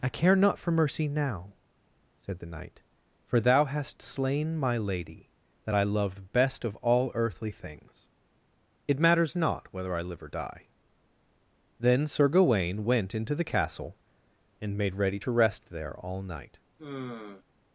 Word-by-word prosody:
"I 130 - 0
care 180 +8 +5
not 200 +1 +4
for 170 - -3
mercy 160 -1 +2
now," 130 - -4 0.6
said 95 -3 -9
the - - -11
knight, 85 -1 -12 0.4
"for 120 - +2
thou 125 +6 +6
hast 145 0 -6
slain 145 +4 -2
my 130 -5 +1
lady 95 -6 -5 0.3
that 110 - -2
I 100 -1 +4
loved 100 -2 -2
best 130 +1 +2
of 110 -1 -3
all 125 +2 +2
earthly 115 -2 -2
things 75 -6 -16 0.8
it 145 0 +1
matters 170 -1 +5
not 160 - -1
whether 95 -1 -4
I 85 - -2
live 85 0 -9
or - - -11
die." - - -9 1.1
Then 125 +5 +4
Sir 145 -1 +4
Gawaine 105 - +3
went 115 -4 +1
into 110 +7 -2
the 170 - 0
castle - - -3 0.6
and 100 -1 -4
made 100 -2 -1
ready 100 0 0
to 125 - -4
rest 115 -2 +2
there 80 -3 -9
all 95 +1 -7
night. 85 -6 -11
115 Hz, 155 wpm, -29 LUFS, 100-145 Hz, 1.1 s, thou